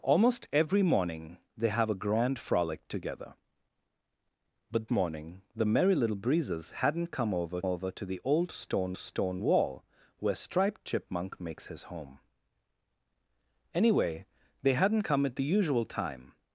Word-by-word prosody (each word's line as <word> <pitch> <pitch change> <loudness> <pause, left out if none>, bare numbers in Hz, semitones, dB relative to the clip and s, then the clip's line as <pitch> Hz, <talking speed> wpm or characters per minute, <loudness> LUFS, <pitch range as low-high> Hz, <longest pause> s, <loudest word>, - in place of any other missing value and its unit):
Almost 225 - +4
every 160 +7 +4
morning 85 - 0 0.2
they 115 +1 +1
have 110 +1 +1
a - - 0
grand 115 +6 0
frolic 85 -7 -1
together. - - -7 1.4
But 115 -1 -1
morning 85 0 -2
the 110 -1 +1
Merry 185 - +5
Little 115 - +1
Breezes 100 - -1
hadn't 170 +3 0
come 120 -5 -1
over 90 -1 -2
over 95 0 -2
to 95 - -8
the 95 -1 -5
old 160 +6 +2
stone 95 0 -2
stone 95 -1 -3
wall 65 -1 +2 0.3
where - - 0
Striped 195 +3 0
Chipmunk 90 +1 -4
makes 80 -3 -7
his - - -6
home. 70 -5 -11 1.5
Anyway, 175 - +2 0.4
they 135 -1 +5
hadn't 205 +9 +3
come 140 -4 +2
at 130 -2 -2
the 135 - 0
usual 150 - +2
time. 65 -9 -6
110 Hz, 140 wpm, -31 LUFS, -, 1.5 s, Merry